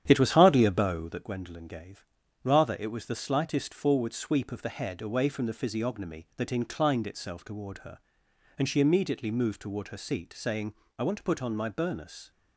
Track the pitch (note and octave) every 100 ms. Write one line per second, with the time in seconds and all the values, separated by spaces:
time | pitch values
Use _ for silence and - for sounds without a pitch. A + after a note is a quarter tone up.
0 | - C3+ B2+ D#3 F#3 C3+ G#2+ F#2 G2+ E2+
1 | E2 F2+ - F#2+ F2 E2+ E2 E2 F2 G2+
2 | _ _ _ _ B2+ D3 D3+ - G#2+ A2+
3 | - - - C#3 E3 C#3 - - D3 C#3
4 | A#2 - - D3+ - A#2+ A#2 - A2+ F2
5 | G#2+ A#2+ C#3+ C#3 A#2 A2 A#2 A2 A#2+ G#2+
6 | F2+ D#2+ - - A#2+ B2 A#2 - D3+ B2+
7 | G#2+ - - F2 - G#2 G2+ F#2+ - -
8 | _ _ _ _ _ - C3+ C#3+ C#3+ F3+
9 | F#3+ B2+ A2 A#2 A#2+ G2+ G#2+ G2+ G2 G2
10 | - A2+ E2+ - A#2+ A2 G#2 - _ -
11 | C3 G#3 - D#3+ B2 G#2+ A2 G#2 F3 G#2
12 | D2+ - - _ _